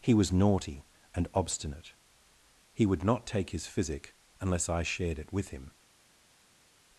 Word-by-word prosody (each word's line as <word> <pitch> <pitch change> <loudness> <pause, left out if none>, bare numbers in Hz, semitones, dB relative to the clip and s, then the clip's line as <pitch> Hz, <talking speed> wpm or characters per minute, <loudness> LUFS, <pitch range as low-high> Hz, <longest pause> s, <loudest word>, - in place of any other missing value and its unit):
He 125 - +6
was 100 -3 +5
naughty 90 -6 +3 0.3
and 85 -1 -1
obstinate. 75 +2 -2 0.8
He 115 - +4
would 95 -1 +1
not 115 +5 +2
take 95 -5 -2
his - - -5
physic - - -4 0.2
unless 90 -2 +1
I 85 0 0
shared 85 -1 -1
it 75 - -12
with 100 +1 -2
him. 65 0 -14
90 Hz, 145 wpm, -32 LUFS, 80-100 Hz, 0.8 s, He